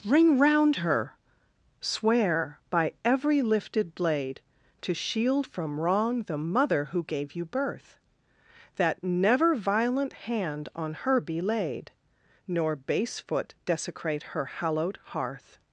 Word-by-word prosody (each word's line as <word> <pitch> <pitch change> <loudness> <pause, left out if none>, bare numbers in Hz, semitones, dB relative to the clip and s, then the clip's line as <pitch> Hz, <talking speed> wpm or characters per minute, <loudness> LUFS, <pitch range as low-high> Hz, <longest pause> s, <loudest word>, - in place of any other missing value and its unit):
Ring 295 +5 +6
round 300 +1 +6
her! - - 0 0.7
swear, 190 -10 +1
by 165 -3 +2
every 275 +3 +3
lifted 215 -4 0
blade, 150 -7 -2 0.4
To 180 - -2
shield 255 - +1
from 155 -9 -6
wrong 215 +8 +1
the 165 -8 -5
mother 165 - +2
who 175 +3 -3
gave 145 -2 -5
you 170 0 -4
birth; 270 +11 -5 0.8
That - - +1
never 210 - +4
violent 240 +4 0
hand 175 -11 -4
on 155 -1 -5
her 260 +10 +2
be 165 -6 -4
laid, 220 +4 -2 0.6
Nor 165 -4 0
base 205 - -2
foot - - -4
desecrate 160 -2 -3
her - - -2
hallowed 165 +5 -2
hearth. - - -7
190 Hz, 125 wpm, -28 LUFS, 160-245 Hz, 0.8 s, Ring